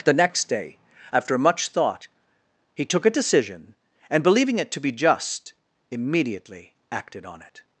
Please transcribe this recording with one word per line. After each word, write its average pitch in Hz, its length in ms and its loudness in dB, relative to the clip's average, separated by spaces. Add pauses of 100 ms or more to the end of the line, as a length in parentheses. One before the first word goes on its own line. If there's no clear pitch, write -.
The 147 100 4
next 175 320 2
day, 98 320 -6 (360)
after 131 240 0
much 160 320 2
thought, 123 380 -2 (680)
he - 120 -6
took 175 200 -2
a 220 40 8
decision 107 680 0 (340)
and, 151 140 0
believing 226 360 2
it 151 120 -6
to - 80 -8
be 139 120 -2
just, - 640 -2 (380)
immediately 120 840 -6 (180)
acted 98 340 -10
on 85 160 -16
it. - 200 -20 (180)